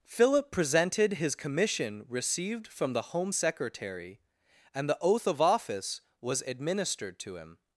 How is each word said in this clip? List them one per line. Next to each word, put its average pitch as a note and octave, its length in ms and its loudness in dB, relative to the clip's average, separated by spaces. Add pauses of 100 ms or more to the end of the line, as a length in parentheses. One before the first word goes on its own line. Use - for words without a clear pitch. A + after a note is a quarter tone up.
Philip C#4 460 4
presented F3+ 600 2
his D3+ 220 -2
commission C#3 720 -2
received F3+ 600 -4
from C3+ 260 -2
the A#2 200 -2
Home F#3 200 0
Secretary, G2+ 880 -4 (540)
and C#3+ 140 -2
the D3 120 0
oath G3+ 260 4
of D#3 140 0
office D#3+ 600 2 (200)
was B2+ 220 -2
administered C3 800 -4
to F#2+ 160 -10
him. E2 220 -14 (200)